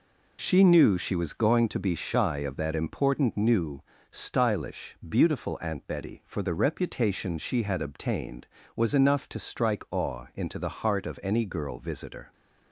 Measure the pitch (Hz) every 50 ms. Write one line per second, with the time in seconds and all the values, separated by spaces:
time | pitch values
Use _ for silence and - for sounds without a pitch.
0 | _ _ _ _ _ _ _ - - - - 185 196 180 170 170 147 113 95 87
1 | - - 98 85 87 82 - _ 110 107 117 117 117 107 - 95 92 95 87 -
2 | - - - 123 107 85 73 71 71 69 67 76 78 80 78 80 80 80 - -
3 | 139 139 139 - 143 117 - 101 107 117 117 95 82 76 69 71 _ _ _ _
4 | _ _ - - - - - 139 123 120 107 87 69 55 - - - - - _
5 | - 82 82 117 156 165 151 - - 98 80 - - 80 80 71 _ - 80 73
6 | 67 - - - _ _ - 104 95 95 82 85 110 147 - - 185 170 - -
7 | 123 104 95 - - 95 85 78 - - - 123 104 101 98 85 78 73 71 -
8 | - 127 110 80 64 55 62 60 - _ _ - - - _ - 117 107 123 139
9 | 135 139 143 139 - _ - 107 - - - - 120 110 107 - - _ - 92
10 | 82 71 64 60 62 - _ - 90 82 - 85 80 82 - - - 110 104 98
11 | - 82 71 - - 98 104 117 113 95 - 85 73 69 64 57 64 82 78 -
12 | - - - 57 60 - _ _ _ _ _ _ _ _